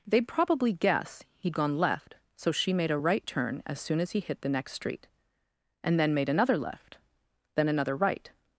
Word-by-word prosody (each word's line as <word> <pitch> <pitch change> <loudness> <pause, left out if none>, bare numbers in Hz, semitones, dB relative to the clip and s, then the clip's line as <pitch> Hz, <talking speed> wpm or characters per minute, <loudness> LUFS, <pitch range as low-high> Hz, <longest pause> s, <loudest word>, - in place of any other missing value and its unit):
They'd 230 +3 +4
probably 320 - +2
guess 190 +1 0
he'd 180 -3 -3
gone 150 -2 0
left, 180 +2 0 0.2
so 170 - 0
she 185 +4 +1
made 170 -4 +1
a 150 - +2
right 165 +8 +1
turn 130 0 -3
as 150 -2 -6
soon 160 0 -1
as 175 - -2
he 210 - 0
hit 150 -7 -6
the 135 - -2
next 135 -1 -2
street, - - -6 0.8
and 170 0 +3
then 150 -1 +4
made 140 -1 +1
another 230 - +4
left, - - -9 0.6
then 155 0 +3
another 140 -3 +1
right. 195 +6 0
160 Hz, 195 wpm, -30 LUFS, 145-195 Hz, 0.8 s, They'd